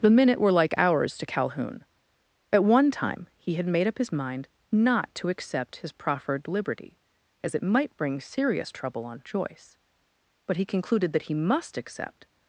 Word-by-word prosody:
The 215 - +8
minute 250 +2 +8
were 205 -2 +5
like 165 -3 +5
hours 175 -5 +4
to - - -6
Calhoun. - - -3 0.7
At 205 -2 +6
one 250 +8 +7
time 190 -9 -4
he 175 - -4
had 180 +2 -2
made 175 0 +2
up 220 +3 -1
his 255 - -1
mind 135 -3 -4 0.2
not 230 +3 +3
to 180 - -4
accept 130 -8 -5
his 165 - -9
proffered 140 -1 -3
liberty, 200 +5 -4 0.5
as - - -4
it - - -2
might 250 +10 +1
bring 140 -3 -3
serious 270 - -1
trouble 125 -4 -7
on 120 0 -11
Joyce; - - -6 0.7
but 185 - -1
he 190 - 0
concluded 190 -1 0
that 160 - 0
he 155 - -5
must 210 - 0
accept. - - -9
180 Hz, 180 wpm, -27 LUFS, 150-220 Hz, 0.7 s, The